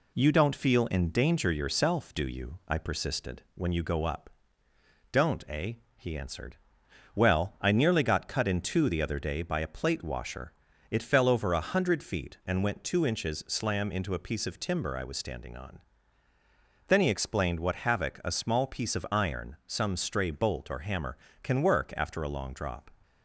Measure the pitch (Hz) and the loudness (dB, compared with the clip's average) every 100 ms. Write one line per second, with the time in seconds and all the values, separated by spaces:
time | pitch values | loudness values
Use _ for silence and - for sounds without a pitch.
0 | _ - 139 156 147 135 135 120 117 92 | _ 2 4 6 4 4 4 4 4 2
1 | 85 98 143 170 92 76 69 - 151 175 | 2 4 2 2 0 0 -2 0 0 0
2 | - - 67 64 64 85 - 80 - 73 | -6 -4 -4 -4 -8 -12 -4 -4 -2 -4
3 | 73 - - 62 _ - 87 85 82 82 | -4 -6 -8 -14 _ -4 -2 0 0 -2
4 | 80 76 - _ _ _ _ _ _ _ | -2 -4 -12 _ _ _ _ _ _ _
5 | _ 127 160 98 - 76 95 117 _ _ | _ 2 2 0 -4 -6 -4 -8 _ _
6 | - 76 67 - 62 - _ _ _ - | -8 -6 -8 -10 -12 -16 _ _ _ -20
7 | - - 113 80 87 - 101 107 156 175 | -10 2 4 4 0 -2 2 4 4 4
8 | 113 95 - - 110 90 - 170 139 80 | 4 0 0 -2 0 0 0 0 2 0
9 | 76 71 76 73 85 80 80 - 165 165 | 0 -2 -2 -4 -2 -4 -4 -2 -2 -2
10 | 80 65 - - 64 _ _ _ _ 110 | -4 -6 -6 -10 -12 _ _ _ _ -4
11 | - 135 127 120 101 82 - 185 180 160 | 4 4 6 4 2 0 2 0 2 0
12 | - 87 - - - 92 101 - - 180 | -2 -6 -6 -12 -2 0 0 -2 -2 0
13 | 147 110 80 78 - - 110 101 104 90 | 2 0 -4 -6 -6 -4 -2 0 0 -2
14 | 92 92 - 113 104 - - 180 87 65 | -2 -4 -4 -4 -4 -6 -4 -2 -2 -4
15 | 64 67 - 62 60 60 65 85 _ _ | -6 -8 -8 -10 -10 -14 -14 -18 _ _
16 | _ _ _ _ _ _ _ _ - 196 | _ _ _ _ _ _ _ _ 2 4
17 | 165 95 - 107 90 85 87 - 120 113 | 4 2 0 2 2 2 -2 -2 -2 0
18 | 71 - - - - 117 135 - 113 - | -2 -4 -6 -4 0 0 0 -4 -4 -4
19 | - 104 95 62 58 - - - 107 90 | 0 0 0 -4 -10 -14 -10 -2 -2 0
20 | - 107 90 73 110 80 - 65 87 92 | -2 0 -2 0 0 0 -4 -8 -4 -4
21 | 67 - - _ - 131 175 107 - - | -4 -8 -20 _ 0 2 4 2 0 -4
22 | 73 - 76 71 67 65 71 58 - - | -4 -2 -4 -4 -6 -6 -8 -8 -16 -20
23 | _ _ | _ _